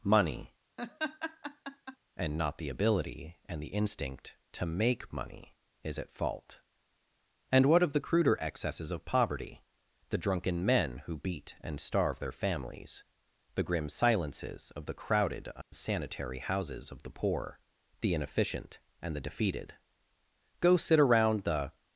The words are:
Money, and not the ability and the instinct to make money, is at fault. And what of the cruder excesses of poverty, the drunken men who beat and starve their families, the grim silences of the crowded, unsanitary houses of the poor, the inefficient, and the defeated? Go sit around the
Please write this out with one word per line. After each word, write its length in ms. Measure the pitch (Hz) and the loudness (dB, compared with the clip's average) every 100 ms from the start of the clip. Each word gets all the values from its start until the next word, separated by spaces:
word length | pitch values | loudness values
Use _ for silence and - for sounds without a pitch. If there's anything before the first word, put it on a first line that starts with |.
Money, 520 | 95 107 85 58 - _ _ - 240 - 302 - 320 - 285 - - - - 262 _ | 6 4 4 -2 -12 _ _ -12 -12 -6 -6 -6 -10 -10 -16 -14 -16 -14 -20 -20 _
and 200 | - 80 | -6 -2
not 220 | 78 78 - | 0 -2 -4
the 120 | 73 | -8
ability 680 | 64 107 98 78 - 76 - | 0 2 2 -2 -8 -12 -16
and 160 | - 80 | -10 -8
the 120 | 73 | -4
instinct 640 | 104 104 - 67 67 - - _ | 0 0 0 -4 -8 -14 -18 _
to 120 | - | -6
make 480 | 85 85 117 123 - | -4 0 0 0 -6
money, 420 | 71 - 52 - _ _ _ | -8 -8 -12 -18 _ _ _
is 160 | 78 71 | -6 -6
at 100 | - | -8
fault. 520 | - 69 55 - - _ _ _ _ _ _ _ _ _ | -4 -4 -4 -12 -20 _ _ _ _ _ _ _ _ _
And 160 | 131 135 | 4 6
what 160 | 170 | 6
of 100 | 165 | 4
the 80 | 143 | 0
cruder 360 | - 170 151 - | 2 4 4 2
excesses 500 | 78 - 80 - 78 | 0 -2 0 -2 -2
of 140 | 85 | -6
poverty, 580 | - 127 120 69 - - _ _ _ _ _ | 0 0 2 -2 -6 -12 _ _ _ _ _
the 80 | 101 | -2
drunken 480 | 98 92 95 87 | 0 0 0 0
men 380 | 98 127 76 64 | 2 2 2 -4
who 120 | - 78 | -8 -6
beat 380 | 92 87 - - | -4 -6 -8 -8
and 180 | - 76 | -6 -4
starve 380 | - 101 82 67 | -2 0 0 -2
their 140 | 67 | -6
families, 720 | - 98 82 60 - - - - _ _ _ _ | -4 -2 -2 -6 -8 -6 -6 -6 _ _ _ _
the 100 | - | -4
grim 240 | 87 85 76 | 0 0 0
silences 840 | - 120 107 76 - 53 50 - | 2 2 2 0 -2 -4 -6 -6
of 120 | - 76 | -6 -8
the 80 | |
crowded, 540 | 73 - 107 92 58 52 | -10 0 0 2 -2 -10
unsanitary 840 | - - - - 98 71 - 65 64 | -14 -4 -2 0 -2 -4 -6 -6 -6
houses 520 | - 98 80 60 - | -2 -2 -2 -6 -8
of 120 | 67 | -10
the 60 | - | -12
poor, 500 | - 101 80 50 - _ _ _ _ | -2 0 0 -4 -12 _ _ _ _
the 140 | 98 | 0
inefficient, 640 | 82 71 - 107 62 - - _ _ | 2 0 -2 -2 -4 -8 -18 _ _
and 160 | 85 | -6
the 60 | 73 | -4
defeated? 540 | 71 - 107 67 50 - _ _ _ _ _ _ _ _ | -6 0 0 0 -8 -16 _ _ _ _ _ _ _ _
Go 160 | 175 | 4
sit 240 | 180 - 151 | 6 6 6
around 440 | 139 117 110 110 | 8 8 6 4
the 340 | - 76 71 _ _ | 2 0 -2 _ _